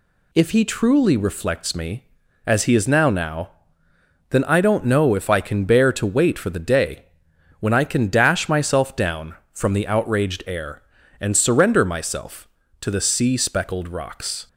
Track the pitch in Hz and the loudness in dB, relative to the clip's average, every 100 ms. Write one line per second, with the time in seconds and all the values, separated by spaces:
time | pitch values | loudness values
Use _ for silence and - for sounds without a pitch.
0 | _ _ _ - 165 220 214 - 226 285 | _ _ _ 0 2 0 0 0 2 4
1 | 233 120 98 - 98 85 - 85 82 107 | 4 2 0 -2 -6 -6 -6 -6 -8 -10
2 | _ _ _ _ - 110 - 117 113 147 | _ _ _ _ 0 0 4 2 4 2
3 | 151 92 80 80 90 _ _ _ _ _ | 2 0 -4 -8 -10 _ _ _ _ _
4 | _ _ _ 131 135 165 208 208 120 131 | _ _ _ -2 2 2 2 0 2 2
5 | 151 98 - 104 - 104 98 120 131 - | 4 0 2 0 0 -4 4 4 4 2
6 | 107 107 170 - 98 87 82 135 82 67 | -2 2 0 -2 -8 -8 0 0 0 -6
7 | _ _ _ _ _ _ 107 120 151 151 | _ _ _ _ _ _ 0 2 2 0
8 | 107 113 127 175 - 151 147 135 131 - | 2 4 2 2 0 -2 2 0 0 -2
9 | 90 80 78 - _ - 107 98 101 110 | -4 -4 -12 -16 _ -6 -2 -2 0 -2
10 | 113 107 101 92 - 87 73 - _ _ | 0 -2 -2 -6 -8 -10 -10 -16 _ _
11 | _ _ 104 104 - 120 202 208 95 85 | _ _ -2 0 2 4 4 4 0 -2
12 | - 69 - - - _ _ _ - 98 | -6 -10 -12 -20 -20 _ _ _ -4 -2
13 | - - 123 127 - 98 - 92 87 87 | -2 0 0 0 -2 -4 -4 -6 -6 -10
14 | 71 - - - - | -12 -12 -10 -10 -14